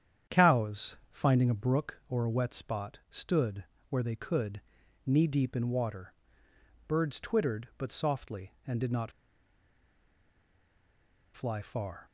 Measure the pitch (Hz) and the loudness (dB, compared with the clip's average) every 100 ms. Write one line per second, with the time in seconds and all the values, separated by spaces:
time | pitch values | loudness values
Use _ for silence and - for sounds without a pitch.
0 | _ _ _ 175 180 127 107 104 - - | _ _ _ 6 6 6 0 -6 -10 -14
1 | - - 143 131 123 107 123 135 - - | -20 0 4 6 4 2 0 0 -2 -16
2 | _ 123 117 117 120 - - 107 101 - | _ -2 0 0 -2 -6 -6 -6 -6 -14
3 | _ - - 170 117 98 - _ _ 131 | _ -16 0 0 2 -4 -14 _ _ -2
4 | 117 113 - 160 104 101 _ _ _ _ | -2 -6 -2 -2 -2 -8 _ _ _ _
5 | - 139 160 139 127 127 120 123 117 95 | 2 4 4 2 0 -2 -2 0 -2 -4
6 | 90 _ _ _ _ _ _ _ - 156 | -14 _ _ _ _ _ _ _ -2 0
7 | 160 - - 226 156 107 120 _ 135 - | 0 -4 0 0 2 -2 -8 _ -6 -2
8 | 156 139 - 104 95 _ - 120 123 120 | -2 -2 -6 -10 -10 _ -6 -2 0 -2
9 | 113 - _ _ _ _ _ _ _ _ | -4 -12 _ _ _ _ _ _ _ _
10 | _ _ _ _ _ _ _ _ _ _ | _ _ _ _ _ _ _ _ _ _
11 | _ _ _ - 123 107 - 120 98 90 | _ _ _ -8 -6 -6 -6 -6 -6 -8
12 | - | -18